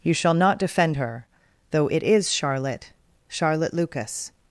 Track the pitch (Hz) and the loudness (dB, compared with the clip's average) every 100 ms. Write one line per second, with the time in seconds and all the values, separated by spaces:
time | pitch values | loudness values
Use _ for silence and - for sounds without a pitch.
0 | 170 160 170 165 190 - 185 - 165 143 | 0 2 2 4 2 2 -2 2 0 0
1 | 120 117 - _ _ _ _ 156 147 160 | -4 -8 -16 _ _ _ _ 0 2 0
2 | - 214 190 - 147 135 135 123 - _ | 4 2 2 -2 -2 -2 -4 -6 -12 _
3 | _ _ _ - 160 156 160 170 170 139 | _ _ _ -2 0 0 0 -2 -4 -4
4 | 107 - - _ _ | -8 -10 -12 _ _